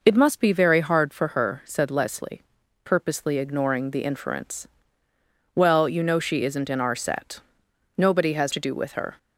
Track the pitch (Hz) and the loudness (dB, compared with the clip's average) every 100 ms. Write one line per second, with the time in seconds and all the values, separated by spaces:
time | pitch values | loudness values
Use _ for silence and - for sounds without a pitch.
0 | - 220 285 - 220 180 180 165 156 165 | 6 6 2 2 0 4 4 4 2 0
1 | 151 - 156 - 110 143 - - 143 139 | 0 -2 -4 -2 -2 -4 -8 -4 -2 -2
2 | 123 - - - _ _ _ _ - 180 | -4 -6 -12 -14 _ _ _ _ -2 -2
3 | - 151 - 143 139 143 135 127 135 139 | -2 -6 -4 -4 -2 -2 0 -2 -2 -4
4 | 143 135 - 65 - - - _ _ _ | -4 -6 -6 -8 -10 -16 -16 _ _ _
5 | _ _ _ _ _ - 175 160 156 165 | _ _ _ _ _ 2 4 4 2 0
6 | 165 165 - 151 127 139 139 131 123 120 | 0 0 0 -2 -2 -4 -4 -2 -2 -2
7 | - - - - _ _ _ _ _ - | -4 -6 -8 -20 _ _ _ _ _ 0
8 | 190 180 160 151 143 147 139 - - - | 2 2 0 0 -2 -2 -4 -4 -6 -6
9 | - - _ | -8 -12 _